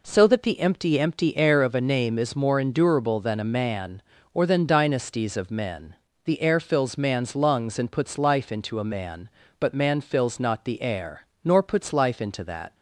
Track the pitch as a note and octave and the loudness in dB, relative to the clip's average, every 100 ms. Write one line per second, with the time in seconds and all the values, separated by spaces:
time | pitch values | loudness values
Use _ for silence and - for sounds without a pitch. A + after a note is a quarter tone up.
0 | - - G#3 A#3+ A#3 - F3 F#3+ E3+ D3 | 2 6 6 6 2 0 0 0 0 2
1 | D#3 - E3 D3 D#3 D3 C3 B2+ C3 C3+ | 0 0 -2 2 4 4 2 0 0 0
2 | A#2 A2+ A#2+ C#3+ C#3 C#3 C3+ C#3 E3+ D3+ | 0 0 -2 0 0 0 0 2 2 2
3 | A2+ A2 G#2+ G#2+ G#2+ B2 B2 G#2 F#2 F#2+ | 0 -2 -2 -2 -2 -2 -2 -4 -8 -14
4 | _ _ _ F3 F3 F3+ D#3+ D3+ D3+ C3 | _ _ _ -2 2 2 4 4 4 0
5 | - A#2 A2 G#2 F#2 A2 G2+ D#2+ D#2 - | -4 -4 -4 -4 -4 -4 -6 -8 -16 -20
6 | _ _ - D#3 D#3+ E3 - D3+ C3+ - | _ _ -4 0 2 0 2 0 0 -2
7 | C#3 B2 A#2+ C#3+ D3 C3 A2+ A#2 A#2+ - | -2 0 -2 0 2 2 -2 -4 -4 -4
8 | C3 - C#3+ C#3 - G#2+ - A2 G#2+ G2+ | -6 0 2 2 -2 -8 -6 -6 -4 -6
9 | F2+ E2 F#2+ _ _ _ C#3 C#3 C#3+ D3 | -8 -12 -16 _ _ _ -4 0 0 -2
10 | - C#3 A#2+ - B2 A2 - A2+ B2+ G2+ | -2 -2 -2 -2 -2 -2 -4 -4 -4 -4
11 | E2 D2 _ _ D#3+ F#3 F#3+ G3+ - D3 | -6 -14 _ _ 2 2 2 -4 -2 0
12 | B2+ A#2 G#2 F#2+ F2 E2 E2+ _ | 0 0 -6 -6 -10 -10 -12 _